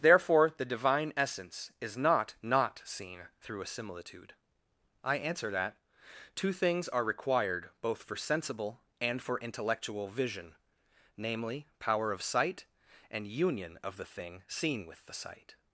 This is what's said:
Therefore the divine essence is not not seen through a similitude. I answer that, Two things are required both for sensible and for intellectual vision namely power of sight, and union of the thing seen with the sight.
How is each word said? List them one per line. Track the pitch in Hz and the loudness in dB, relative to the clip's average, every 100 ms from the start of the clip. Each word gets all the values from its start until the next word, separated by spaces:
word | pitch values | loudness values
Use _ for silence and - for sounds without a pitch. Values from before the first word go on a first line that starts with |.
Therefore | 151 185 - 160 156 - | 10 8 8 6 6 4
the | |
divine | 127 117 131 143 156 | -4 2 4 2 0
essence | - 139 - 90 - - _ | 0 -2 -2 -10 -14 -14 _
is | 113 107 | -8 0
not | 151 151 110 - | 4 4 2 -6
not | 113 131 120 - - | 2 2 2 -4 -12
seen | - 95 90 87 _ | -10 -10 -12 -16 _
through | - 104 | -10 -6
a | 92 | -6
similitude. | - 107 87 - 92 92 - _ _ _ _ _ _ | -8 -8 -10 -12 -16 -18 -20 _ _ _ _ _ _
I | 127 139 | -2 -2
answer | 151 175 110 | -2 -4 -2
that, | 95 95 - _ _ - - - | 0 -2 -6 _ _ -20 -20 -12
Two | - 190 | -2 -2
things | 190 180 175 170 | 2 2 2 0
are | 127 | 0
required | 110 - 135 127 101 90 85 _ | 0 0 2 2 2 -2 -6 _
both | 117 107 | -4 -4
for | - 104 | -6 -8
sensible | - 156 - 110 107 117 _ _ | -2 -2 0 0 0 -6 _ _
and | 120 123 | -2 -2
for | - 123 | -2 -4
intellectual | 117 120 110 110 - 104 98 | -4 -2 0 0 -2 -4 -4
vision | 110 127 101 85 - _ _ _ _ _ - | -2 -2 -2 -12 -20 _ _ _ _ _ -8
namely | 110 113 113 135 147 _ | -4 -4 -4 -6 -10 _
power | - 107 110 | 2 2 2
of | 95 | -2
sight, | - 120 156 190 - _ _ - - | 0 2 0 -2 -18 _ _ -20 -8
and | 110 104 | -8 -6
union | 120 180 117 87 85 | 0 0 0 -6 -8
of | 98 98 | -8 -8
the | 90 | -10
thing | - 87 90 - | -8 -10 -12 -12
seen | - 160 123 82 | -4 -2 -2 -6
with | 76 - | -16 -14
the | |
sight. | - - - - - _ | -12 -12 -14 -20 -20 _